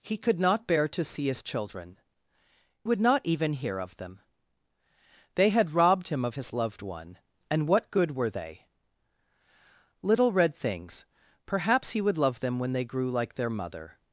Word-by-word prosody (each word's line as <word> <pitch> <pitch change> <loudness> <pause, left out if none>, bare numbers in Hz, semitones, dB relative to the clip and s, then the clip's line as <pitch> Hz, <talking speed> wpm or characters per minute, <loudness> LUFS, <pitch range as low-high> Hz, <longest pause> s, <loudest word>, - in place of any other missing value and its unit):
He 220 - -5
could 225 -3 +1
not 195 +5 +2
bear 155 -3 +3
to 170 +2 -3
see 145 -1 -5
his 130 -2 -3
children, 90 -3 -7 0.8
would 235 -1 0
not 250 +5 +5
even 160 -2 0
hear 125 -9 -4
of 95 0 -8
them; 95 +1 -13 1.1
"they 195 +3 +5
had 215 -8 +2
robbed 180 +2 +5
him 140 -6 -2
of 120 +1 -3
his 135 -3 -8
loved 115 -3 -3
one, 90 -2 -11 0.3
and 155 0 +1
what 205 +7 +3
good 175 -7 +1
were 125 -4 -1
they? 80 -6 -11 1.3
Little 235 +4 +4
red 170 -5 +4
things; 90 - -7 0.4
perhaps 210 +7 +1
he 220 - -1
would 200 -4 +1
love 135 -5 +2
them 125 0 -3
when 125 0 -2
they 125 -1 -1
grew 130 +1 -3
like 120 -2 -2
their 120 -2 -3
mother". 85 -7 -8
145 Hz, 175 wpm, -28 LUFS, 115-190 Hz, 1.3 s, not